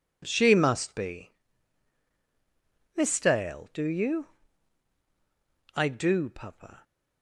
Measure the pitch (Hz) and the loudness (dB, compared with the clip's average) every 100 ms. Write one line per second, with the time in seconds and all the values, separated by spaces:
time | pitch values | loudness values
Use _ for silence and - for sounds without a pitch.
0 | _ _ - - 233 202 147 117 - - | _ _ -6 2 6 6 4 0 -6 -8
1 | 92 87 - _ _ _ _ _ _ _ | -8 -8 -18 _ _ _ _ _ _ _
2 | _ _ _ _ _ _ _ _ _ - | _ _ _ _ _ _ _ _ _ -2
3 | 311 - 175 120 92 - - - 151 165 | -2 2 2 0 -2 -10 -12 -6 -4 -2
4 | 233 320 285 _ _ _ _ _ _ _ | -2 -4 -8 _ _ _ _ _ _ _
5 | _ _ _ _ _ _ _ - 151 120 | _ _ _ _ _ _ _ -4 -4 0
6 | 165 190 131 - 104 _ - - _ _ | 0 0 -2 -8 -16 _ -20 -20 _ _
7 | _ _ | _ _